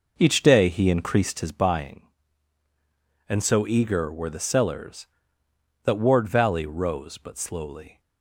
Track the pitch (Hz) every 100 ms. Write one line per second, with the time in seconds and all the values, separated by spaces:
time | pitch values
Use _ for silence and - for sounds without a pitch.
0 | _ _ 165 - 151 123 90 92 92 87
1 | - 104 92 - 82 - 92 82 67 -
2 | _ _ _ _ _ _ _ _ _ _
3 | _ _ _ 104 - 110 104 117 113 92
4 | 78 80 82 78 - 131 101 69 - -
5 | - _ _ _ _ _ _ _ - 107
6 | 117 131 107 117 117 85 78 78 90 73
7 | 76 - - - - 85 76 76 78 _
8 | _ _